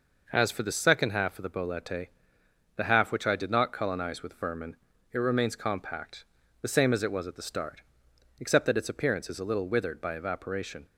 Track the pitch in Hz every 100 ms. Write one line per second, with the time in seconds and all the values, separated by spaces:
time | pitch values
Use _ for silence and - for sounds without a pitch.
0 | _ _ _ - 113 - 101 - 165 156
1 | 123 104 95 - 92 95 87 85 - 87
2 | 90 _ _ _ _ _ _ - 131 113
3 | 104 113 110 101 95 117 123 - 101 92
4 | 87 82 90 - 87 82 82 80 _ _
5 | _ 123 123 123 117 - 110 98 - 82
6 | 76 - - _ _ _ 117 - 131 113
7 | 104 98 87 - - - 78 - _ _
8 | _ _ _ _ 127 151 - 110 - -
9 | 147 95 - 90 95 107 92 117 92 76
10 | 87 80 92 90 - 98 92 80 73